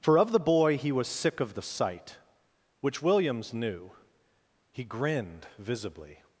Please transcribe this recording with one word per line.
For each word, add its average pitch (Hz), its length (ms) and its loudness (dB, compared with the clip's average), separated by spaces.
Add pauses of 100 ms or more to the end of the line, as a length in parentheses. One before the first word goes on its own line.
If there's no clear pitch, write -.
For 156 160 6
of 214 140 4
the 226 80 4
boy 156 380 4
he 139 140 -2
was 127 160 0
sick - 320 -2
of 113 140 -4
the 104 80 -8
sight. - 560 -6 (640)
Which 139 240 -4
Williams 151 500 2
knew. 98 380 -4 (800)
He 131 120 -10
grinned 110 640 -4 (140)
visibly. 95 640 -8 (160)